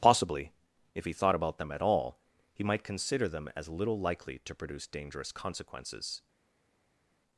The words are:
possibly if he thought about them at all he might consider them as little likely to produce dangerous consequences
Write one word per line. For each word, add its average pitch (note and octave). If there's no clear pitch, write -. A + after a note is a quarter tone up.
possibly D#2
if E2+
he E2+
thought F#2+
about D#2+
them D#2
at C#2+
all E2+
he G#2
might G#2
consider G#2+
them D2+
as D#2
little G2+
likely E2+
to -
produce C#2+
dangerous C#2+
consequences -